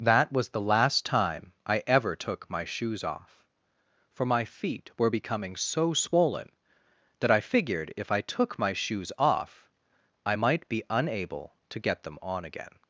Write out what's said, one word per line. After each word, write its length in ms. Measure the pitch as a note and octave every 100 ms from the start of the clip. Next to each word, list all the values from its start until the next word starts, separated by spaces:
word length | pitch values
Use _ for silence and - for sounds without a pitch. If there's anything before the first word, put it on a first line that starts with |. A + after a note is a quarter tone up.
That 300 | A#2 A#2 D3+
was 180 | C3+ A2+
the 180 | A2 G#2
last 380 | G#2+ C3 -
time 460 | - B2+ F2+ D2+ F2+ _ -
I 160 | G#2+
ever 300 | - C3 A2+
took 340 | D#2+ - F#2 -
my 160 | E2+
shoes 380 | E2+ - A#2 G#2+
off, 340 | F2+ D2 - _ _ _ _ _ _ _ _
for 160 | -
my 200 | B2+ A#2+
feet 440 | A2+ - F#3+ A#2 - -
were 140 | A2+
becoming 480 | A2 - G#2+ F#2+ F#2
so 360 | - - E3
swollen 580 | D#3 - E3+ E3 F#2 - _ _ _ _ _ _ _
that 140 | A#2
I 80 | G#2+
figured 520 | - B3 D3 F2 D#2 -
if 120 | G2+
I 120 | G2+
took 360 | - - A#3+ -
my 160 | G2+
shoes 380 | F#2+ - G#2 F#2 -
off 500 | C#3+ F#2 - - _ _ _ _ _ _
I 120 | G2+
might 340 | G#2 A#2 D#3+ -
be 160 | A2 -
unable 640 | A2+ D3+ A2 F2+ C#2+ D2 _ _
to 100 | A2+
get 240 | G#2 F2+
them 140 | D#2+ D2
on 240 | F#2+ F#2
again. 340 | E2 - - _